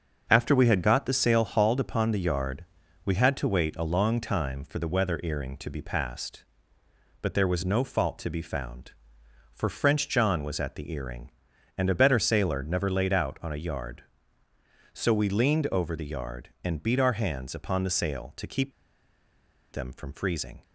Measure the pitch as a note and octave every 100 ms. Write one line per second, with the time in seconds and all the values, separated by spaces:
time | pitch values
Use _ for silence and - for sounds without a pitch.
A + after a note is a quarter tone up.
0 | _ _ - A#2 - C3+ A#2+ G2 G2 B2+
1 | - B2+ A#2+ A#2 A2 - G#2+ B2+ - A#2
2 | A2 G#2+ F2 C#2 C2+ C2+ - _ _ _
3 | - F#2 B2+ C3+ C3 F#2+ D#2 D#2 E2 F2
4 | G#2+ A#2 - F#2+ C#2 C#2 C#2 - D#2+ F2+
5 | F#2 E2 E2+ D2+ C2 C2+ - D2 - D#2+
6 | B1+ A#1+ - - _ _ _ _ _ _
7 | _ _ G2 G2 F#2+ F2 F2+ G#2+ C3+ -
8 | F2 - E2+ E2 D#2+ D2 A#1+ A#1+ - _
9 | - - - - - - G#2 - C#3+ D3
10 | - B2 A2 E2+ D2 D2 C#2 - - D#2
11 | B1+ A#1+ A#1+ _ _ _ _ - F#2 F2
12 | C#3 B2 - A2 F#2 C#2 D2+ F2+ G2 F#2
13 | F#2+ F#2+ C#2+ - E2 D2+ E2 C#2 A#1+ A#1
14 | - _ _ _ _ _ _ _ _ -
15 | - G#2+ G#2 G2+ C3 D#3 D3 F#2 D#2+ D#2
16 | D2 C#2+ A#1+ A#1+ A#1 _ F2+ D#2+ A2+ B2
17 | C3 G#2 G2 C2+ B1+ D#2+ - F#2 F#2+ -
18 | D#2 C2+ A#1+ - G#2 - C3+ _ _ _
19 | _ _ _ _ _ _ _ - C2 -
20 | C#2 - G2 E2 B1 A1 _